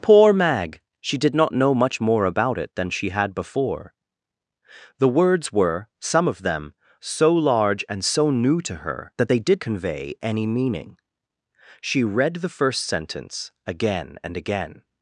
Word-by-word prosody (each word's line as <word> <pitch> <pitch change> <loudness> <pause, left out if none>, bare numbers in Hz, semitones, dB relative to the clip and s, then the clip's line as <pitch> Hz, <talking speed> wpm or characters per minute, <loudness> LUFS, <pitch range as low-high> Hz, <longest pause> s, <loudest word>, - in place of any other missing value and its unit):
Poor 210 0 +9
Mag! 140 - 0 0.2
she 145 - -3
did 150 +2 +1
not 160 0 +3
know 135 +2 +4
much 125 -1 +1
more 110 -2 +3
about 90 -2 0
it - - -6
than 90 0 -3
she 100 +2 -2
had 100 +1 -1
before. 130 +8 -4 1.1
The 135 - +5
words 175 +5 +3
were, 90 0 0
some 165 +1 +2
of 95 - -3
them, 75 -5 -4 0.3
so 155 +1 +2
large 110 -11 +2
and 100 -2 -4
so 150 -1 +3
new 135 +5 +2
to 95 - -7
her 75 - -8
that - - +1
they 125 - +3
did 185 - +1
convey 105 -6 -6
any 110 0 -2
meaning. 120 0 -3 0.8
She 135 - 0
read 130 - 0
the 185 +1 -4
first 135 -7 0
sentence 80 -1 -6 0.2
again - - -3
and 85 +2 -9
again. 95 -4 -5
120 Hz, 165 wpm, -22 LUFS, 100-150 Hz, 1.1 s, Poor